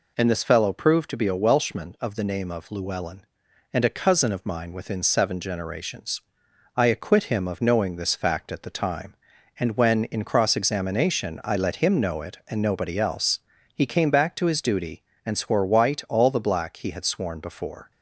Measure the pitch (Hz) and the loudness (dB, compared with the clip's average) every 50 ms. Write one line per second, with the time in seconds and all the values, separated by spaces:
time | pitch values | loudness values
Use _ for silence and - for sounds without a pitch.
0 | _ _ _ - 120 120 113 - - - 127 117 107 101 95 - - 156 160 165 | _ _ _ 2 4 4 4 2 4 4 6 6 6 2 -2 2 2 4 4 4
1 | 156 - - 113 113 98 92 95 101 113 131 151 - - - 92 78 85 - _ | 0 -4 -4 -2 0 0 0 2 4 4 4 4 2 -2 -8 -8 -10 -10 -10 _
2 | - 110 104 110 104 101 98 98 95 90 87 82 - - 107 101 92 98 95 92 | -8 -6 -4 -4 -4 -2 -2 -4 -4 -6 -8 -8 -8 -8 -8 -6 -6 -4 -6 -6
3 | 90 82 92 95 - _ _ _ _ _ _ _ _ _ - 127 117 117 - - | -6 -8 -10 -14 -20 _ _ _ _ _ _ _ _ _ -2 0 0 0 -2 2
4 | - 196 185 160 - 113 98 87 _ 101 87 82 87 85 87 92 90 - 101 92 | 2 2 4 4 2 0 -2 -2 _ -6 -6 -6 -8 -8 -10 -10 -8 -6 -6 -4
5 | 90 - - - 101 95 95 90 - 98 90 85 85 82 80 82 - - - - | -2 0 2 2 0 0 -2 -6 -6 -6 -6 -6 -6 -8 -8 -10 -10 -12 -12 -12
6 | _ - - - _ _ _ _ _ _ _ _ _ _ _ 127 120 120 110 - | _ -10 -10 -10 _ _ _ _ _ _ _ _ _ _ _ 2 4 4 4 2
7 | - - 208 208 - - 127 101 92 90 87 - 113 117 120 113 101 92 87 85 | 2 4 4 4 4 2 0 0 0 -2 -2 0 2 4 4 4 2 0 -4 -4
8 | 87 - - - - 90 82 80 _ - 90 - - - - - - 92 87 82 | -4 -4 -4 0 0 0 0 0 _ -10 -12 -10 -10 -12 -6 -4 -4 -4 -4 -6
9 | 82 87 _ _ _ _ _ _ _ _ _ - 123 120 107 123 120 113 113 110 | -10 -14 _ _ _ _ _ _ _ _ _ -2 -2 -2 2 2 4 4 4 2
10 | 110 - - 110 101 - - 123 113 - - 110 101 - 107 98 95 95 95 110 | 0 -2 -4 -6 -4 2 2 2 4 4 0 0 0 -2 -2 -2 -2 -2 -2 0
11 | 151 185 - - - 85 80 - - - 107 95 92 90 - - - 180 202 156 | 0 0 -2 -4 -6 -6 -8 -8 -4 -2 -2 0 0 -2 0 2 2 2 2 2
12 | 107 92 78 78 78 87 - - _ - 117 107 104 107 98 - 92 85 85 98 | 0 0 -2 -4 -6 -10 -12 -16 _ -6 -4 -2 0 0 0 -2 -4 -4 -2 -2
13 | 107 92 - - - - - - _ _ _ _ _ _ _ - 143 - - 175 | -2 -2 -2 -2 -2 -4 -4 -4 _ _ _ _ _ _ _ -2 -2 0 2 0
14 | 165 147 147 139 151 175 _ - 180 170 160 147 - 123 104 92 85 80 78 - | 2 4 4 2 2 0 _ -2 0 0 0 0 0 0 0 0 -2 -6 -10 -14
15 | _ _ _ _ _ 110 107 - - - 117 104 95 92 107 113 117 135 147 - | _ _ _ _ _ -4 -4 -4 -2 0 0 0 2 4 4 4 4 4 0 -6
16 | - - 120 113 120 131 135 123 107 107 95 87 82 82 - - - 98 80 95 | -8 -2 2 4 4 4 4 2 0 0 0 0 -2 -6 -10 -8 -8 -8 -8 -6
17 | - - - - 95 85 82 80 80 85 - - 90 73 - - - _ _ _ | -8 -8 -6 -4 -6 -6 -6 -8 -10 -12 -8 -8 -8 -8 -8 -12 -18 _ _ _